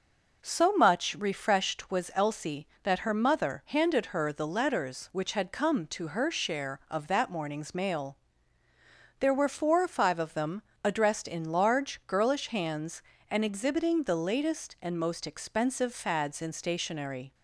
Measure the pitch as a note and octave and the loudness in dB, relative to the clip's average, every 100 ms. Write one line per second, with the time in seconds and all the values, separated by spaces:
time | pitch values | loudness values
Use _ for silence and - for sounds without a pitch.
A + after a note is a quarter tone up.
0 | _ _ _ _ - - F4 G#4 G#3+ F3 | _ _ _ _ -10 2 4 8 6 6
1 | - G3 G3+ F#3 - G3 F#3+ - - F#3 | -2 -2 -4 -2 2 2 2 -6 -4 -4
2 | F3 F#3+ G#3 A3 E3+ D3 - _ G3+ F#3 | -2 2 2 0 -6 -8 -12 _ -2 0
3 | A3+ G#3+ A#3+ D4+ D3 - - D4 E4+ C#4+ | 0 2 2 2 0 -4 -2 2 4 2
4 | - F3 D3+ D3 D#3 F#3+ C#4+ A3 C3 B2+ | 0 -2 -2 -2 -2 0 0 0 -2 -8
5 | - F#3+ F#3 G#3 F3+ - D4+ C4+ D#3 - | -8 -4 -2 -2 -4 0 2 2 0 -6
6 | E3 E3+ D4+ - - D#3 C#3 C#3 _ D#3+ | -4 -2 -2 -2 -4 -4 -4 -8 _ -6
7 | D3 F#3+ B3+ F3 D3 D3 D3+ F3+ G3 D#3+ | 0 0 0 -2 -4 -6 -6 -4 -2 -2
8 | C3+ - _ _ _ _ _ _ _ - | -4 -12 _ _ _ _ _ _ _ -20
9 | - _ C4+ C4+ C#4+ - D4+ E4+ F#4 - | -20 _ 2 4 2 2 4 4 2 2
10 | F#3+ E3 D#3+ D#3+ D3+ G3 _ _ G#3 G3+ | 2 2 -2 -2 -4 -4 _ _ -2 4
11 | G#3 G#3+ - E3 D#3+ E3+ G#3 B3+ C#4 - | 2 2 -6 -6 -2 2 4 2 -2 -10
12 | - F#3+ A3+ C#4 - A3+ E3 D3+ D#3+ - | -2 2 2 0 -4 -4 -2 -2 -6 -10
13 | _ _ _ G#3+ G#3+ G3 B3+ D#4+ E4 E4+ | _ _ _ -2 0 0 0 0 2 2
14 | C#4 E3 E3 B3+ D#4 D#4 - - F3 E3+ | 2 0 0 0 0 -2 -8 -10 -4 -2
15 | E3 E3+ D#3 - - G#3+ B3 - B3 - | -2 -2 -8 -10 -4 0 0 0 -4 -2
16 | G3+ D#3+ D3 - D#3+ D#3+ F3 F3 - D#3+ | -2 0 0 -4 -8 -4 -4 -4 -4 -6
17 | C#3 C3 C3+ _ | -6 -8 -12 _